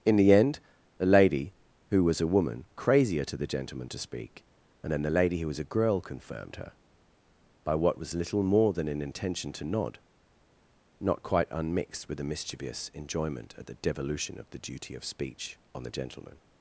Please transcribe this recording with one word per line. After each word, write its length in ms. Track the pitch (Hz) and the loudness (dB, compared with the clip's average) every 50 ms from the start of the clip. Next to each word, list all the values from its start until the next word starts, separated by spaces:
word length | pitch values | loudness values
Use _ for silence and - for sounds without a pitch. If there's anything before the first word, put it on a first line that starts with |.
| _ | _
In 120 | 113 110 | 4 6
the 180 | 104 98 101 98 | 8 8 10 10
end 260 | 101 117 139 151 - _ _ _ _ _ _ _ | 8 8 4 0 -6 _ _ _ _ _ _ _
the 80 | _ 92 | _ 4
lady 480 | 92 98 98 98 92 73 67 71 92 - _ _ _ _ _ _ _ | 8 8 8 8 8 4 0 -2 -4 -10 _ _ _ _ _ _ _
who 120 | 104 95 87 | 2 4 4
was 160 | 82 80 - | 4 4 2
a 80 | 82 | 2
woman 380 | 82 90 101 85 67 55 62 - _ _ | 2 4 2 2 2 -4 -8 -14 _ _
crazier 480 | - - 120 131 143 135 107 87 73 69 | -4 0 4 4 4 4 2 0 -2 -4
to 120 | - - | -4 -4
the 80 | 65 71 | -6 -6
gentleman 440 | 71 - 67 65 - 71 65 62 60 | -4 -4 -6 -6 -6 -10 -10 -10 -10
to 100 | - 62 | -10 -12
speak, 460 | - - - 60 57 - _ - _ _ _ _ _ _ _ _ - | -10 -10 -10 -10 -10 -12 _ -20 _ _ _ _ _ _ _ _ -4
and 80 | 76 | -2
then 120 | 78 71 | -2 0
the 80 | 73 76 | 0 2
lady 280 | 78 90 90 87 87 82 | 2 4 4 2 2 0
who 100 | 82 78 | -2 -4
was 100 | 71 71 | -4 -6
a 160 | 73 71 - | -8 -4 -2
girl 260 | 110 113 113 101 90 | 0 2 2 0 -2
confirmed 560 | - - 69 62 - - 65 53 50 50 - | -4 -8 -12 -14 -12 -12 -12 -12 -12 -12 -12
her 160 | - - - - _ _ _ _ _ _ _ _ _ _ _ _ _ _ _ _ _ _ | -14 -14 -14 -16 _ _ _ _ _ _ _ _ _ _ _ _ _ _ _ _ _ _
by 100 | 76 78 | -2 0
what 260 | 78 82 87 - - | 2 2 2 2 0
was 140 | 78 73 | -8 -6
little 300 | - 85 85 - - 104 | -4 -4 -4 -2 0 0
more 320 | 98 95 98 107 110 107 87 | 2 4 4 4 4 4 2
than 140 | 85 78 76 | -2 -4 -4
an 120 | 73 73 | -4 -4
intention 520 | 73 69 69 - - 92 87 - - 71 | -6 -8 -8 -6 -4 -4 -4 -4 -8 -8
to 120 | 71 - - | -10 -8 -6
nod, 340 | 76 95 113 85 57 - - _ _ _ _ _ _ _ _ _ _ _ _ _ _ _ _ _ _ _ _ | -4 -4 -4 -4 -4 -8 -14 _ _ _ _ _ _ _ _ _ _ _ _ _ _ _ _ _ _ _ _
not 220 | - 95 87 - | -2 -2 -2 -2
quite 260 | - - 98 87 78 - | -2 0 0 0 2 0
unmixed 580 | - 82 80 80 85 90 - - - - - - | -2 -4 -4 -2 -2 -2 -4 -4 -12 -14 -10 -10
with 120 | 76 71 | -8 -6
a 40 | 71 | -4
mischievous 640 | 71 78 - - - - 64 69 62 58 - - - | -6 -6 -6 -8 -10 -10 -8 -10 -10 -8 -10 -12 -12
enjoyment 600 | - 80 76 73 - 82 78 78 71 58 55 - - | -12 -14 -10 -6 -4 -2 -2 -2 -4 -8 -12 -14 -16
at 100 | - - | -16 -14
the 140 | - 60 _ | -14 -14 _
devolution 580 | - 82 71 71 69 71 76 78 - - - - | -4 -2 -2 -2 -4 -4 -4 -6 -6 -8 -10 -14
of 120 | - _ | -16 _
the 80 | - - | -14 -14
duty 360 | - - 64 - - - - | -12 -12 -12 -12 -12 -12 -14
of 100 | 60 - | -12 -12
speech 540 | - - - 71 65 62 - - - - _ _ _ - | -12 -8 -8 -8 -8 -8 -12 -14 -14 -14 _ _ _ -14
on 80 | 64 | -12
the 80 | 62 58 | -12 -8
gentleman. 480 | - 73 65 64 - - - - - - _ _ _ _ | -8 -8 -8 -8 -10 -16 -18 -18 -20 -20 _ _ _ _